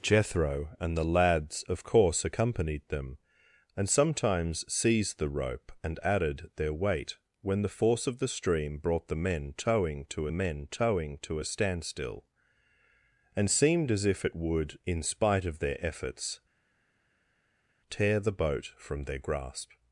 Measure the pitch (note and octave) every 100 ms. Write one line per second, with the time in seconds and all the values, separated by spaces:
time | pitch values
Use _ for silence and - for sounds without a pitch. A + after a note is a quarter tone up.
0 | - G#2+ G#2 F2+ D2+ C#2+ D2+ - F2 E2
1 | D#2+ E2+ F2+ E2+ D2+ - - F2+ - A2+
2 | F2+ - D#2+ - A2+ A2+ D#2+ D2 _ D2+
3 | C2+ B1 _ _ _ _ _ - G2 -
4 | D#3 D3+ A#2 F2+ E2 D#2+ - - A#2 A2+
5 | G2 - D2+ C#2+ C2 B1 - - E2 D#2
6 | F2+ G2+ D#2+ C#2 D#2+ - D2+ D#2 G2+ E2
7 | - - _ _ F#2+ G2 G2+ - A2+ A#2
8 | - B2 C3 - - D#2+ D2 D2+ E2+ E2
9 | - D#2+ F#2 E2 C#2+ - - A2+ E2+ C#2+
10 | C#2 - D2+ E2 F#2+ D2 C#2+ - A#2 G2
11 | D2+ C#2+ - D#2 D2 - G2+ F2+ - -
12 | B1+ G#1 _ _ _ _ _ _ _ _
13 | _ _ _ - G2+ - D3 E3+ C#3+ G#2
14 | G2+ F#2 - E2 E2 D#2+ D#2 - - E2+
15 | - - G#2+ G2 F2+ D2+ C#2+ C#2 E2 -
16 | C2+ - - - _ _ _ _ _ _
17 | _ _ _ _ _ _ _ _ _ -
18 | G#2 G#2 G#2 F#2+ D#2+ C2+ - - - C#2+
19 | C2+ C2+ - D2 C2 - - - _